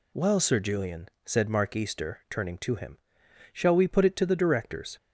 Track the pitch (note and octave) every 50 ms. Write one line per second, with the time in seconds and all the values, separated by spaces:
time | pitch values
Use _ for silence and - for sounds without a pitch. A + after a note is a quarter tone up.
0 | _ _ _ B2 E3 G3 G#3 F#3+ - - C3+ G#2+ F#2+ G#2 G2+ G2+ F#2+ F2+ E2+ E2
1 | F#2 - _ _ _ - - A2+ G#2+ G#2+ G#2+ G#2 G2+ - - A2 G#2+ G2 - -
2 | D#2+ D#2 - - _ _ - A2+ G2+ F2 F2+ - - - A#2+ - - B1 C#2+ _
3 | _ _ _ _ _ _ _ - - _ _ - - F3+ E3+ F3+ F#3+ F3+ - G3+
4 | F#3+ F#3 - - F#3+ F3 F#3+ E3 F3+ E3+ C#3+ A#2 - _ - - - - - _
5 | _ _